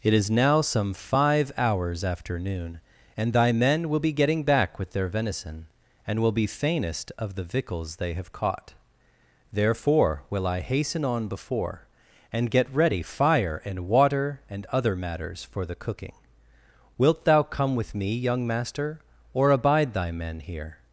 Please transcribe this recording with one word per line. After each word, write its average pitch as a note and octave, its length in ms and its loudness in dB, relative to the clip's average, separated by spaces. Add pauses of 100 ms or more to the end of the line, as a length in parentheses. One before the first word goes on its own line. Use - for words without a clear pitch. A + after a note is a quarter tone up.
It G#2+ 120 4
is G#2 160 2
now C#3 300 4
some G2+ 340 -2
five D3 640 0
hours F2+ 440 0
after F2 360 -4
noon, F2 400 -6 (380)
and A2 160 0
thy A#2+ 180 4
men C#3 380 2
will D3+ 100 0
be D#3 140 0
getting C#3+ 320 0
back C3+ 340 2
with F#2+ 140 -6
their F#2+ 160 0
venison, F2 560 -6 (420)
and G#2+ 140 -2
will A2+ 100 4
be G#2+ 160 0
fainest C3+ 720 -4
of G2 160 -6
the F#2 80 -6
victuals E2 540 -6
they F2 160 -4
have F2 180 -6
caught; - 440 -4 (760)
therefore G#2 800 2
will F#2+ 160 -2
I F2+ 140 -2
hasten D3 420 -2
on A#2+ 240 -2
before, F#2+ 580 -6 (460)
and A#2 180 -2
get B2+ 240 2
ready C3 300 2
fire B2 600 0
and F#2 240 -6
water C#3 500 2 (100)
and G2+ 220 -10
other A#2 240 0
matters E2+ 500 -6
for F#2+ 200 -6
the E2+ 100 -8
cooking. - 380 -10 (840)
Wilt D3+ 280 4
thou D#3 180 6
come C3+ 320 -2
with A#2 180 -2
me, G2+ 220 -2
young B2 320 -2
master, C#3+ 540 -4 (320)
or C#3 180 4
abide C#3+ 440 4
thy F2 180 -2
men E2 260 -6
here?" D#2 400 -10 (140)